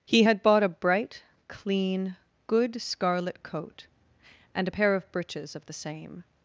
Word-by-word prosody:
He 230 - +6
had 220 -3 +5
bought 215 -1 +7
a 200 - +4
bright, 180 +5 0 0.2
clean, 190 -1 -2 0.3
good 235 +1 +1
scarlet 180 -3 -2
coat, - - -11 0.7
and 190 0 -1
a 185 - -3
pair 205 0 +3
of 190 0 -4
breeches 155 -4 -7
of 155 - -14
the - - -15
same. 155 +3 -11
190 Hz, 160 wpm, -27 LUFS, 180-210 Hz, 0.7 s, bought